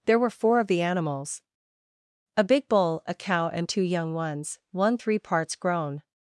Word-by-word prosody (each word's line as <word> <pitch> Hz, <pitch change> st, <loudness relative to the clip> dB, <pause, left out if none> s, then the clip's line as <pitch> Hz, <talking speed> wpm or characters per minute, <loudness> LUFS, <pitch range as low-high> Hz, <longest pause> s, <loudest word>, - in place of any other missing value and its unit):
There 225 Hz, +1 st, +6 dB
were 245 Hz, -1 st, +2 dB
four 230 Hz, +3 st, +3 dB
of 230 Hz, -, +1 dB
the 180 Hz, -3 st, +2 dB
animals, 155 Hz, -5 st, -2 dB, 0.9 s
a 215 Hz, -, +5 dB
big 265 Hz, +7 st, +3 dB
bull, 180 Hz, -7 st, +2 dB
a 175 Hz, -, -4 dB
cow, 175 Hz, -2 st, -1 dB
and 170 Hz, +1 st, -4 dB
two 200 Hz, -3 st, +1 dB
young 170 Hz, -3 st, -2 dB
ones, 155 Hz, -2 st, -5 dB
one 205 Hz, +5 st, +2 dB
three 220 Hz, -3 st, -1 dB
parts 165 Hz, -5 st, -2 dB
grown. 155 Hz, -5 st, -2 dB
175 Hz, 185 wpm, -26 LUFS, 165-215 Hz, 0.9 s, There